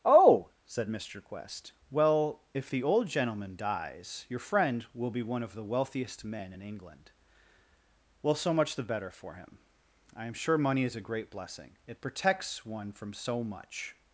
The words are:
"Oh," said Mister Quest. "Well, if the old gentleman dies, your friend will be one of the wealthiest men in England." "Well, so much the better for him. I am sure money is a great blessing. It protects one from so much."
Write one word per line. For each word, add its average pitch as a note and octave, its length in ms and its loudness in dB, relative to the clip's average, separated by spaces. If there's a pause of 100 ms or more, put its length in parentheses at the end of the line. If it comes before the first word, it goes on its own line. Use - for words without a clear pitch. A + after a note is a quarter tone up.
"Oh," B3+ 460 10 (160)
said A2 240 -4
Mister G#2 320 -8
Quest. - 520 -14 (180)
"Well, D3+ 500 4 (140)
if C3+ 160 -4
the C3 100 0
old F#3+ 260 2
gentleman G#2+ 480 -2
dies, F2 720 -6
your B2 120 -6
friend C#3 440 0 (120)
will A#2+ 160 -2
be A#2+ 100 -2
one A#2 220 -4
of G#2 100 -10
the G#2+ 100 -10
wealthiest B2+ 640 -4
men G#2 280 -8
in F#2 100 -14
England." F2+ 500 -16 (1080)
"Well, D3 140 2
so E3 180 -2
much D#3 220 2
the A2+ 140 -6
better G2 220 -4
for E2+ 220 -14
him. - 240 -18 (580)
I A2+ 100 -10
am A#2 80 -8
sure D#3+ 240 0
money C3+ 280 2
is A#2 100 -4
a G#2+ 60 -8
great A2 280 -6
blessing. F2+ 560 -12
It A#2 140 -14
protects - 680 -2
one A2 280 -8
from G#2 200 -10
so A#2+ 300 -4
much." - 540 -10 (160)